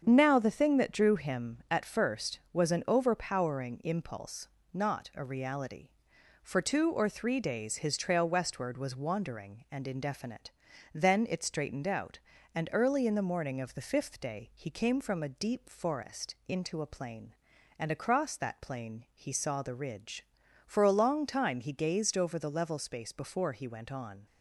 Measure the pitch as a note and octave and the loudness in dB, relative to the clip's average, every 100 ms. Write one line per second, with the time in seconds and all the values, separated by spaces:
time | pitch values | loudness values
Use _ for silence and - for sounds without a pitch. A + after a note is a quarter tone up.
0 | - B3 D4+ C4 G#3+ - D4 C#4 - - | 10 8 10 8 4 4 4 4 2 4
1 | G#3 G3+ C#3+ B2+ A#2+ A#2 - E3 - - | 4 4 0 -4 -6 -10 -2 -2 0 0
2 | D#3+ G#2+ - - _ E3+ E3 E3+ - A#3+ | 0 0 -8 -10 _ 0 2 2 2 2
3 | B3+ G#3+ - F#3+ E3 C#3 B2 A#2+ D3+ E3 | 4 0 0 0 0 0 -6 -6 -2 -2
4 | - G#2+ - - - _ _ F3 G#3 D#3+ | -4 -10 -10 -12 -14 _ _ -4 -2 -2
5 | - - C3 C3+ C3 C#3 C3 - - _ | -6 -10 -6 -4 -4 -4 -6 -10 -16 _
6 | _ _ - _ - F#3+ - D4 E4 - | _ _ -20 _ 0 0 2 4 4 4
7 | G#3+ - A#3 F#3 F3+ A#2 A2 - D3+ - | 0 0 -2 0 -2 -4 -6 -4 -2 -2
8 | - F3 E3+ F3+ E3 - B2 B2 C3+ B2+ | 2 2 4 2 -2 -6 -8 -4 -6 -4
9 | D3 G3 E3 A2+ G2 G#2 - C#3+ C3 C3 | -2 -2 -4 -8 -12 -16 -12 -8 -6 -4
10 | C#3+ C3+ B2 A2 - _ _ - - D#3 | -4 -6 -10 -12 -18 _ _ -20 -14 4
11 | F#3 G3 A#3 D#3+ - - C#3+ C#3 E3 F3 | 4 6 2 -2 -2 -2 -2 -2 -2 -2
12 | F2 - _ - - E3 E3 - B3+ C#4+ | -4 -12 _ -20 -6 -4 0 2 4 4
13 | A#3 G#3 F#3 F3 C#3+ C3 B2+ - - G3 | 2 2 0 -2 -2 -4 -6 -8 0 -2
14 | - - B2+ G#2+ G#2+ - D#3+ - A#3 C4 | -2 -10 -10 -10 -14 -10 -10 0 2 2
15 | - F3+ D3 B2+ G#3 B3 - - E3+ C3+ | 0 -4 -4 -4 -4 -4 -8 -6 -4 -4
16 | A2 - - - - F#3 F3 D#3+ D3 - | -8 -12 -12 -12 -6 -6 -4 -6 -6 -8
17 | B2 A2+ G#2+ - _ _ _ - D3+ D#3 | -10 -10 -16 -20 _ _ _ -8 -4 -2
18 | - B3+ D4+ - A#2+ - - B2+ A2+ A2 | 2 2 0 -4 -6 -6 -8 -8 -8 -10
19 | - _ - C3 D3+ C#3 C3+ B2 C#3+ G#2 | -14 _ -6 -4 -2 -2 -4 -6 -8 -8
20 | - - _ _ _ _ _ G#3 G3+ G3 | -12 -14 _ _ _ _ _ 6 6 6
21 | A#3 D4+ C#4+ C4+ A3+ B2 A#2+ C3+ D#3 F#3 | 4 2 0 0 0 0 -6 -2 0 2
22 | A3 F#3+ F3 E3 D3+ D3+ E3 D3+ - B2 | 2 2 0 0 -2 -2 -2 -4 -6 -8
23 | A2+ - C3+ F#3+ F3 A#2 B2+ A2+ A2+ C3+ | -10 -10 -8 -2 -2 -4 -8 -8 -8 -8
24 | A2+ G2 G#2 _ | -8 -14 -20 _